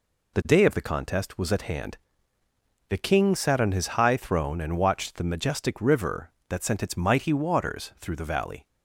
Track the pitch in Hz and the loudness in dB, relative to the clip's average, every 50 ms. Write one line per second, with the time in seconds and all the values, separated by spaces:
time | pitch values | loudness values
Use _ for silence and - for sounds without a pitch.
0 | _ _ _ _ _ _ _ 98 - - 151 208 208 160 - - - - 80 71 | _ _ _ _ _ _ _ -4 2 4 6 6 6 4 2 0 -4 -2 -4 -4
1 | 67 - 85 92 98 - - - 92 80 104 95 - - 82 69 55 50 - _ | -2 -2 -2 -4 -4 -4 -6 -6 -2 0 0 -2 -2 -4 -6 -6 -6 -8 -12 _
2 | _ _ _ _ _ _ _ _ _ _ _ _ _ _ _ _ _ _ 196 190 | _ _ _ _ _ _ _ _ _ _ _ _ _ _ _ _ _ _ -4 -4
3 | - - 190 196 196 196 185 - - 151 139 127 117 104 92 92 85 - - - | 2 4 4 6 6 4 2 2 2 0 2 2 2 2 2 0 -2 -2 0 2
4 | 117 120 127 131 - - 95 82 76 71 76 87 80 76 85 85 95 95 92 - | 4 4 2 0 0 0 0 0 0 0 -2 -4 -4 -2 0 2 2 2 2 0
5 | - - _ - 87 87 87 85 - 135 147 - - 127 - - 101 127 156 127 | -6 -10 _ -4 -4 -2 -2 -2 -2 -2 -4 -2 -4 -4 -4 0 2 2 2 2
6 | 95 71 50 - 85 - _ _ _ _ 90 90 - - 117 95 101 - - 92 | 2 -4 -4 -6 -10 -14 _ _ _ _ -6 -4 -2 -2 -2 -2 -2 -6 -4 -2
7 | 87 95 120 135 - 165 151 139 151 170 175 135 - - - - - - _ _ | 2 2 2 2 2 0 -2 0 0 0 0 0 0 -2 -8 -8 -12 -14 _ _
8 | - - 82 76 82 76 80 67 52 50 50 - _ _ _ _ | -8 -8 -6 -6 -4 -4 -4 -4 -4 -6 -10 -14 _ _ _ _